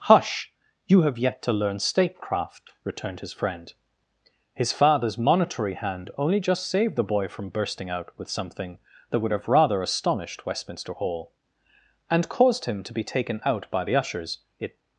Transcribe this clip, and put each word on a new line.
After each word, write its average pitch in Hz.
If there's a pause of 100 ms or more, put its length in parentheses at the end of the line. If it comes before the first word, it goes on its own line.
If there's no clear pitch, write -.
"Hush! - (360)
you 185
have 131
yet 123
to 117
learn 104
statecraft," - (140)
returned 95
his -
friend. 87 (800)
His -
father's 120
monitory 120
hand 90
only 170
just 185
saved 196
the 120
boy 101
from 98
bursting 98
out 90
with 95
something 90 (320)
that 120
would 107
have 104
rather 123
astonished 95
Westminster 90
Hall, 85 (760)
and 165
caused -
him 104
to 117
be 113
taken 120
out 117
by 110
the 107
ushers. - (200)
It - (180)